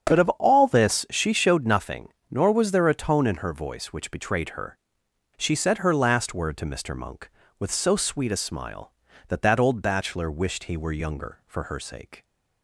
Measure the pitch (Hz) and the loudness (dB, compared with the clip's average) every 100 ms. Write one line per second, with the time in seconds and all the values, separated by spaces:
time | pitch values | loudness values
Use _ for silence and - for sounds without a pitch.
0 | - 160 180 - - 269 277 123 107 - | 4 4 4 2 4 6 6 6 4 0
1 | - - 214 220 185 175 113 101 - 62 | -4 -4 -2 2 2 2 2 0 0 -12
2 | - _ _ 123 185 220 214 185 170 147 | -12 _ _ 0 2 2 2 2 2 0
3 | - 151 123 85 92 76 73 60 - 76 | 0 2 2 0 -4 -6 -8 -10 -10 -10
4 | - - - 90 78 - - - _ _ | -10 -12 -4 -2 -2 -8 -12 -14 _ _
5 | _ _ _ _ - 151 185 214 180 151 | _ _ _ _ -2 0 0 2 2 4
6 | 123 120 - 92 80 76 80 67 - 64 | 4 2 0 -4 -4 -4 -6 -6 -8 -8
7 | 62 - - _ _ _ 98 - 185 196 | -10 -14 -20 _ _ _ -4 0 2 2
8 | - - 123 98 - 76 58 50 - _ | 0 -2 -2 -2 -4 -8 -8 -12 -16 _
9 | _ - _ 90 107 113 127 117 101 95 | _ -20 _ 0 4 4 4 2 0 0
10 | - 87 82 76 92 - - 85 80 78 | -2 -4 -4 -2 -4 -4 -6 -4 -2 -2
11 | 78 73 - - _ - 73 69 - - | -4 -4 -8 -14 _ -8 -6 -8 -10 -14
12 | - - _ _ _ _ | -18 -20 _ _ _ _